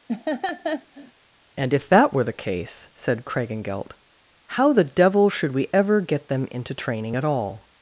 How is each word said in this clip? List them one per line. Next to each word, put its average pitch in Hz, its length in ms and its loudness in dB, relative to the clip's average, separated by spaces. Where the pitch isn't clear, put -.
"And 131 160 0
if 139 160 -2
that 220 240 6
were 135 100 0
the 113 100 -2
case," - 600 -6
said 123 320 -2
Craigengelt, 110 680 -6
"how 285 260 2
the 202 120 4
devil 190 440 4
should 151 240 -2
we 135 200 0
ever 202 280 2
get 156 280 -4
them 131 220 0
into 123 240 -8
training 113 420 -4
at 135 100 -2
all?" 110 420 -2